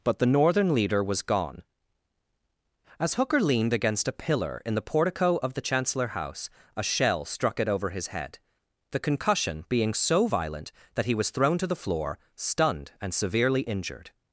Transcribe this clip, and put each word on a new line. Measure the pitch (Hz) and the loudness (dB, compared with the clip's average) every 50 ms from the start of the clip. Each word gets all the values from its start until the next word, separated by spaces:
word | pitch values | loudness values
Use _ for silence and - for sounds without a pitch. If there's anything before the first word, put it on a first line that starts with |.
| _ | _
But | 120 113 - | -2 0 2
the | 127 | 2
Northern | 123 135 143 147 170 170 202 202 180 151 | 4 6 6 6 4 4 4 2 4 4
leader | 120 104 92 104 101 101 | 2 2 4 2 2 2
was | 98 101 92 | 0 -2 -4
gone. | - - 107 98 85 71 64 - - _ _ _ _ _ _ _ _ _ _ _ _ _ _ _ _ _ _ _ _ _ _ _ _ _ - _ | 0 0 0 0 0 -2 -8 -14 -18 _ _ _ _ _ _ _ _ _ _ _ _ _ _ _ _ _ _ _ _ _ _ _ _ _ -6 _
As | 160 165 - | -4 -2 0
Hooker | - 269 254 - 285 | 0 0 2 2 2
leaned | 220 147 131 113 110 117 120 | 4 4 4 2 2 2 2
against | 107 - 110 107 - - | 2 2 0 0 0 -2
a | 135 - | -4 -4
pillar | - - - 156 123 87 73 62 - - | -4 -2 0 0 0 0 -2 -4 -6 -4
in | 117 107 | -2 -2
the | 107 | -2
portico | - - - 156 165 180 180 - 185 180 175 | -2 0 2 2 2 2 2 2 2 2 2
of | - - 131 131 | 2 -2 -4 -4
the | 127 | -4
Chancellor | - - 139 131 127 - - 135 123 113 | -4 -2 -2 0 0 -2 -2 -2 -2 -2
House | - 98 78 71 - - - - _ - - _ _ | -2 -6 -6 -6 -8 -12 -14 -14 _ -20 -20 _ _
a | - 104 | -4 -4
shell | - - - 135 113 95 80 73 | -2 0 2 2 2 2 0 -4
struck | - - - - 117 - - | -8 -4 0 0 0 2 0
it | 110 107 | 0 0
over | 101 95 98 90 | 2 0 0 -2
his | 90 98 87 | -4 -4 -6
head, | - - 85 71 64 - - _ _ _ _ _ _ _ _ _ _ | -6 -6 -6 -6 -6 -10 -18 _ _ _ _ _ _ _ _ _ _
the | - 135 | -6 -4
concussion | - 156 147 - - 208 202 - - - 80 78 78 _ | 0 0 -2 0 2 0 0 2 0 -4 -6 -8 -4 _
being | 123 120 110 110 107 | 0 2 2 2 0
so | - - - 165 185 233 | -2 0 2 2 2 4
violent | 220 139 90 82 78 76 76 78 - _ - - _ _ | 2 0 -2 -2 -4 -6 -8 -10 -14 _ -20 -20 _ _
that | - 117 | -4 0
he | 113 117 | 0 0
was | 107 107 - | 0 0 -2
thrown | - 127 131 143 170 175 | 0 0 2 2 2 0
to | 190 | -2
the | 170 - | -4 -4
floor, | - - 101 87 80 76 71 73 _ _ _ _ | -4 -2 -4 -2 -2 -2 -4 -6 _ _ _ _
stunned | - - - - - 160 151 98 73 73 - _ _ | -10 -8 -6 0 0 0 0 0 -4 -10 -14 _ _
and | - 95 87 | -8 -6 -4
severely | - 107 92 90 113 120 131 135 127 - | -2 -2 0 2 2 2 2 2 0 0
injured. | - 104 98 87 - 67 57 - - _ _ _ _ | -2 -4 -4 -4 -6 -10 -12 -16 -20 _ _ _ _